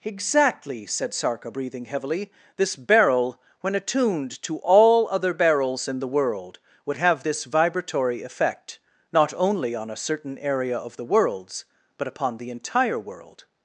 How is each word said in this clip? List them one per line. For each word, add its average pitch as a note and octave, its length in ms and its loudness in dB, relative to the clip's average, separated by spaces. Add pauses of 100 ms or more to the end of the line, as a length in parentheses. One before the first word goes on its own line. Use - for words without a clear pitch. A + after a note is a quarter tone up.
"Exactly!" G3 840 0
said - 260 -4
Sarka, A#2+ 380 -2
breathing B2 380 -8
heavily. C#3+ 440 -4 (240)
"This F#3+ 220 -2
Beryl, B2+ 640 2 (200)
when G3 140 -2
attuned G3 680 -2
to D#3+ 160 -6
all A3 500 6
other F#3 240 0
Beryls C#3+ 560 2
in C3 100 -4
the C3 80 -4
world, A#2+ 540 -2 (240)
would C#3+ 120 -4
have D#3 280 2
this D#3 240 -4
vibratory D3+ 760 0
effect, - 560 -4 (320)
not D3+ 280 4
only F3 360 0
on A2 160 -6
a A2 60 -8
certain D3 440 -6
area C3 380 -2
of A2+ 200 -10
the A#2+ 80 -8
worlds B2 580 0 (320)
but - 120 -6
upon B2 280 -4
the A#2+ 140 -12
entire D#3 500 -2
world! F2+ 460 -16 (200)